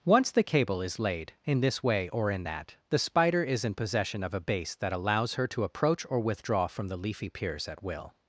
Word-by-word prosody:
Once 235 +8 +7
the 230 -4 +4
cable 120 - +3
is 90 -1 -4
laid, 90 -8 -2
in 145 -3 +2
this 135 +1 +1
way 100 -8 +2
or 110 -1 0
in 95 -3 -4
that, 80 -1 -7
the - - +3
Spider 170 +1 +4
is 130 -6 -1
in 105 - -1
possession 105 -2 -1
of 95 - -5
a 100 - -1
base 85 -2 -2
that 95 -2 -3
allows 105 +5 +1
her 130 - 0
to 115 - -2
approach 155 - +1
or 125 -3 0
withdraw 95 -4 0
from 100 +2 -7
the 95 - -5
leafy 105 +3 -5
piers - - -5
at - - -11
will. - - -7
105 Hz, 230 wpm, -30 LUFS, 95-130 Hz, -, Once